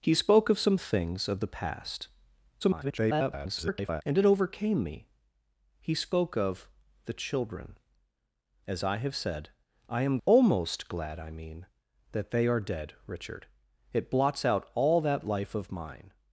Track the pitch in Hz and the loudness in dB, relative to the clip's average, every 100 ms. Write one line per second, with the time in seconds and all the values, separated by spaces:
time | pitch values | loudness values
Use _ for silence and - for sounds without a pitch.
0 | - 160 - 214 214 208 214 196 - 101 | 4 2 8 6 6 2 4 2 2 0
1 | 85 92 - 101 107 - 90 - - - | 0 -2 -2 -2 -4 -4 -6 -6 -10 -12
2 | - _ _ _ _ _ 196 185 139 - | -12 _ _ _ _ _ 0 0 -2 0
3 | 110 151 135 - - - 101 98 98 80 | 0 2 0 -4 -8 -4 -4 -4 -4 -4
4 | 147 156 202 196 185 - 214 190 82 - | 0 2 4 4 0 -2 -2 0 -2 -8
5 | - _ _ _ _ _ _ _ - 160 | -16 _ _ _ _ _ _ _ -4 -4
6 | - 180 170 113 98 92 - _ _ _ | 0 0 0 0 0 -2 -12 _ _ _
7 | - - - 139 110 95 - - _ _ | -10 -8 -4 -2 -2 -6 -12 -18 _ _
8 | _ _ _ _ _ _ - 92 95 104 | _ _ _ _ _ _ -6 -4 -2 -2
9 | 139 - 98 76 - _ _ _ - 117 | -4 -4 -4 -6 -10 _ _ _ -6 -2
10 | 135 131 - 233 240 104 85 - - 85 | 0 2 6 6 8 4 0 -6 -6 -6
11 | 78 80 80 80 80 80 87 _ _ _ | -6 -8 -10 -10 -10 -12 -16 _ _ _
12 | _ 110 98 117 120 120 98 82 76 - | _ -8 -2 0 2 0 -2 -6 -6 -14
13 | - 92 - - - _ _ _ _ 117 | -12 -12 -10 -14 -16 _ _ _ _ -4
14 | - 131 139 - 131 101 - 117 143 170 | 0 0 2 2 0 0 0 0 2 4
15 | 151 143 101 101 98 107 95 90 80 67 | 2 -2 0 -2 -2 -4 -4 -8 -8 -12
16 | 95 _ _ | -20 _ _